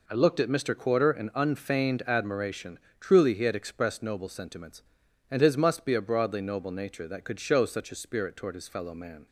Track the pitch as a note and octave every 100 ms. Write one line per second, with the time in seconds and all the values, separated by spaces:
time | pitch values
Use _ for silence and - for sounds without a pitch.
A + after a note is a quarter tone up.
0 | _ G#2 D#3+ - B2+ C#3 - - C3 B2
1 | D3 C#3 G#2+ C3+ D3 C#3 - C#3 C3+ B2+
2 | - A#2 G#2 G2 G2+ F#2 F2+ E2+ _ _
3 | - F#3+ C#3 G2 A#2+ G#2 - - A2+ -
4 | A2 G2+ F#2 - F#2 F2+ E2 - _ _
5 | _ _ _ C3 D3+ C3+ E3 D#3+ - A#2
6 | G2 A2+ A2 G2+ G2 G2+ F#2+ F#2 G2 -
7 | E2 F#2+ - G#2 - C#3+ A2 A2 - -
8 | - A#2 F#2 - G2+ F2 - G2+ F2 E2+
9 | F2 D#2 -